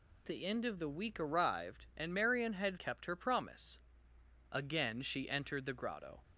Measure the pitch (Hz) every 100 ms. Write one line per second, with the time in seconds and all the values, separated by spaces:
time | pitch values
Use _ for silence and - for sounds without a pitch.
0 | - - - 139 170 226 233 190 156 147
1 | 226 208 151 165 160 87 87 - - -
2 | 160 185 226 247 233 190 196 190 - 120
3 | - 175 254 240 104 - - - - -
4 | - - - - - 135 143 156 127 113
5 | 135 135 131 139 139 143 135 127 110 73
6 | 67 - -